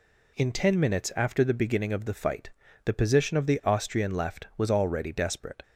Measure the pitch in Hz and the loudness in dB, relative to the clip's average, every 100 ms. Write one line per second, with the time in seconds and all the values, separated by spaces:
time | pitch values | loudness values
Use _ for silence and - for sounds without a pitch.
0 | _ _ _ - 127 - 190 190 143 98 | _ _ _ -2 -2 2 2 4 2 0
1 | - - 120 - 127 120 117 110 104 104 | -2 -2 -2 2 2 2 0 0 -2 -4
2 | 110 98 76 - - - - - - - | -4 -4 -4 -4 -12 -20 -20 -6 -4 0
3 | 110 139 143 160 143 139 101 104 - 113 | 4 4 2 -2 0 0 2 0 0 -2
4 | 101 92 82 - - - 110 104 95 82 | -2 -2 -4 -8 -16 -4 2 2 2 -2
5 | 78 87 87 - - - - | -4 -4 -4 -4 -10 -16 -18